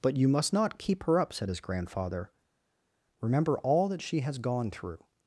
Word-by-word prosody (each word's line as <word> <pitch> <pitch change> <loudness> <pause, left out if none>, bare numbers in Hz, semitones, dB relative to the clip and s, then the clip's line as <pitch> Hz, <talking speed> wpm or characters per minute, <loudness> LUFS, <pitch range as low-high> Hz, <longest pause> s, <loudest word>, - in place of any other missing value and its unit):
"But 130 +1 +2
you 130 0 +5
must 145 +3 +4
not 210 +1 +1
keep 195 -2 -1
her 165 +2 +5
up," 180 - 0
said 100 -3 -4
his 90 -1 -4
grandfather. 90 -1 -5 0.9
"Remember 140 +6 +2
all 160 +9 +3
that 185 -4 -4
she 165 -3 -2
has 140 -1 -4
gone 120 -2 -2
through." 85 -1 -11
130 Hz, 195 wpm, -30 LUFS, 95-160 Hz, 0.9 s, you